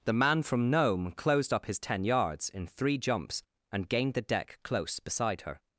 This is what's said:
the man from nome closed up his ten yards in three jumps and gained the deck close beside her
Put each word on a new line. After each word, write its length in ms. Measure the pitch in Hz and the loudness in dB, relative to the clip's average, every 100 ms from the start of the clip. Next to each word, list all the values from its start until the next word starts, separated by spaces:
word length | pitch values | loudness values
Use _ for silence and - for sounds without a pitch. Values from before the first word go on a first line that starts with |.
the 80 | - | 2
man 280 | 113 139 160 | 2 4 2
from 300 | 147 123 120 | 2 2 4
nome 400 | 156 139 92 90 | 4 4 2 -2
closed 420 | - 156 143 135 | -2 2 2 2
up 140 | 113 - | -2 -2
his 100 | 98 | -6
ten 260 | - 104 | -2 -2
yards 460 | 98 127 90 76 - | 2 2 0 -2 -8
in 160 | 95 | -6
three 320 | 85 - 135 143 | -8 -2 -2 0
jumps 460 | 127 110 71 - _ _ _ | 0 -2 -2 -8 _ _ _
and 160 | 101 90 | -6 0
gained 280 | 117 135 | 0 2
the 80 | 127 | -2
deck 360 | 110 104 - - | 0 -2 -2 -14
close 360 | - 113 76 - | -2 -2 -2 -8
beside 440 | - - 113 95 | -8 -2 -2 -2
her 180 | - 67 _ | -6 -12 _